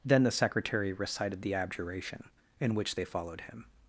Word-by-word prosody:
Then 135 -1 +8
the 120 - +5
secretary 105 -3 +2
recited 100 0 -2
the 100 -1 -1
abjuration, 90 -1 -4 0.3
in 110 - +2
which 105 -1 0
they 90 - -2
followed 85 -2 -6
him. - - -13
100 Hz, 170 wpm, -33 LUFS, 90-110 Hz, 0.3 s, Then